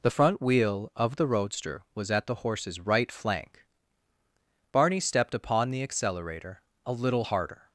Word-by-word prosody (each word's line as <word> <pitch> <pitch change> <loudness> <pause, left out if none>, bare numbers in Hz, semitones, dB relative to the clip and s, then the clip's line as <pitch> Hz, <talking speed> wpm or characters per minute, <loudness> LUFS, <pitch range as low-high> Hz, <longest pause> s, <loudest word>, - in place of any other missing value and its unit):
The 120 - +6
front 150 +9 +4
wheel 110 -5 +2
of 115 +4 0
the 165 - +2
roadster 105 -5 -2
was 105 -1 -6
at 105 0 +2
the 125 -1 -3
horse's 105 -7 -5
right 110 +6 +2
flank. - - -5 1.1
Barney 185 +4 +5
stepped 125 -7 +2
upon 115 +2 +1
the 130 +1 -3
accelerator 90 -6 -4 0.2
a 125 - -2
little 125 -1 0
harder. - - -3
115 Hz, 155 wpm, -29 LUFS, 100-130 Hz, 1.1 s, The